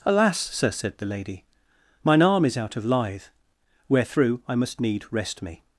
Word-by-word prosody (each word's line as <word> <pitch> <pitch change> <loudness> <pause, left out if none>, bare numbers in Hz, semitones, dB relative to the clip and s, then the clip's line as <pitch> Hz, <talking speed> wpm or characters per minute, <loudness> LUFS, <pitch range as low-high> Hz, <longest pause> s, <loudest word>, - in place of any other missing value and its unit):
Alas! 205 -1 +4
sir, - - -1
said - - -6
the 105 - -8
lady, 100 -2 -8 0.6
mine 155 +1 +6
arm 185 -1 +5
is 125 -2 0
out 110 0 -6
of 115 - -6
lithe, 110 -6 -1 0.7
wherethrough 125 -1 +2
I 125 - -3
must 125 +1 -2
need 110 -4 -2
rest 110 -4 -4
me. 85 0 -13
120 Hz, 175 wpm, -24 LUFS, 105-145 Hz, 0.7 s, mine